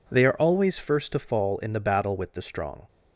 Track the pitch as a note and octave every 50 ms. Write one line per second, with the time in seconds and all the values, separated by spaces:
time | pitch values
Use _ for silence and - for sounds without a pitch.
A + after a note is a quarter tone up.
0 | _ _ A#2+ B2+ B2+ C3 - - D3+ E3+ F3+ F#3+ G3 F#3+ F3 - - - D3 D3
1 | - - - C#3+ - - A#2+ A2 G2 G2 G2+ - - A2 G#2+ A2 G2+ G#2 G2+ G2
2 | G2+ G2+ G2 F#2 F#2 F2+ _ F2+ - - - F#2 D#2+ D2 - - - _ _ _
3 | _ _ _